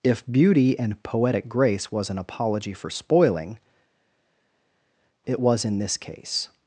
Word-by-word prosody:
If 125 -4 +1
beauty 130 -1 +4
and 105 -3 -4
poetic 120 +2 -1
grace 120 -4 0
was 105 -2 -3
an 95 - -5
apology 105 +1 -4
for 95 - -11
spoiling, 110 - +2 1.7
it - - -3
was 120 -2 +2
in 105 -3 -2
this 100 -2 -2
case. - - -5
115 Hz, 135 wpm, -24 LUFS, 100-125 Hz, 1.7 s, beauty